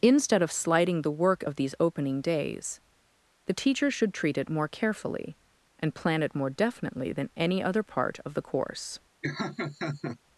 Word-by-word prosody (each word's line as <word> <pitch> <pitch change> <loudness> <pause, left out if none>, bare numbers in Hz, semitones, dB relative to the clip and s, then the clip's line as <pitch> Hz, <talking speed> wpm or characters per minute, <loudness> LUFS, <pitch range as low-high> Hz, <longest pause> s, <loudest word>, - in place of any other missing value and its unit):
Instead 240 -4 +7
of 165 -2 +3
slighting 165 0 +3
the 150 - +1
work 180 +4 +3
of 145 0 -3
these 135 -1 -2
opening 145 -5 +1
days, 155 0 -2 0.7
the - - +2
teacher 275 +1 +3
should 225 -7 +1
treat 150 -4 0
it 135 - -1
more 155 -1 0
carefully, 215 +6 -3 0.5
and 155 -2 -1
plan 160 -3 +1
it 145 - -1
more 135 -2 0
definitely 215 - -1
than - - -4
any 180 +3 +2
other 195 +4 +2
part 210 - -2
of - - -9
the - - -1
course. - - -4
170 Hz, 160 wpm, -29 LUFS, 150-205 Hz, 0.7 s, Instead